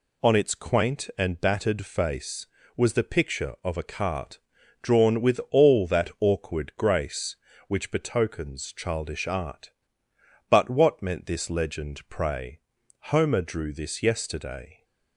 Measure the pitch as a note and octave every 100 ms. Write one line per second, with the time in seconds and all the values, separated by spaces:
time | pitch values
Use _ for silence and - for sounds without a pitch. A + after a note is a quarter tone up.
0 | _ _ A#2 A2 F#2+ - - A#2 A2+ C#3+
1 | - - F#2 F2 G2 G2+ A2+ G#2+ G2 -
2 | E2+ C#2 - - - _ _ - A#2+ -
3 | - F3 - - C#2+ - F#2 E2+ - -
4 | G2 D2 - - _ _ _ _ - A#2
5 | A2 A2+ B2 A#2+ - C3+ D3 B2 F2 F2
6 | F2 - G#2 G2 - E2 D2 - A2 F2+
7 | C#2 - - - _ - _ G2 - G2+
8 | - A#2+ A2 - D2 C2+ - - F2+ D#2+
9 | D2+ D#2 - F#2+ D#2+ - - _ _ _
10 | _ _ _ _ _ A2 - B2+ D#3+ -
11 | F#2+ F2 - E2+ - E2+ D#2+ - D2 C#2+
12 | - - D#2+ C2+ B1+ - _ _ _ _
13 | - D3+ D#3 A2 E2+ E2 D#2 D2 D2+ -
14 | A2 A2+ - E2 C#2 B1 B1 _ _ _
15 | _